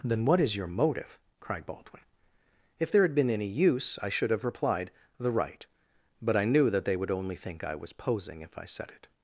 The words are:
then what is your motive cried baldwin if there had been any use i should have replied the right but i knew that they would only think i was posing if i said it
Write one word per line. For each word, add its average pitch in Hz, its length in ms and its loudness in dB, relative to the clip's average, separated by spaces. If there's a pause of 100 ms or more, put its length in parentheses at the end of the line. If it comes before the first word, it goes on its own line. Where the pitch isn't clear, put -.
then 117 220 0
what 175 160 4
is 113 140 0
your 95 120 -6
motive 117 520 -2 (200)
cried - 280 -8
baldwin - 380 -12 (760)
if 160 100 -2
there 202 120 6
had 165 120 2
been 139 160 4
any 104 160 0
use 127 560 2
i 104 60 -4
should 110 220 0
have 110 160 0
replied 95 460 0 (260)
the 123 140 0
right 87 340 -2 (560)
but 110 160 2
i 101 80 2
knew 131 240 6
that 95 160 0
they 95 100 2
would 92 160 -2
only 95 240 -2
think 85 280 -10
i 76 120 -4
was 80 160 -12
posing 90 480 -4
if 80 180 -14
i 85 60 -10
said - 260 -10
it - 200 -20 (140)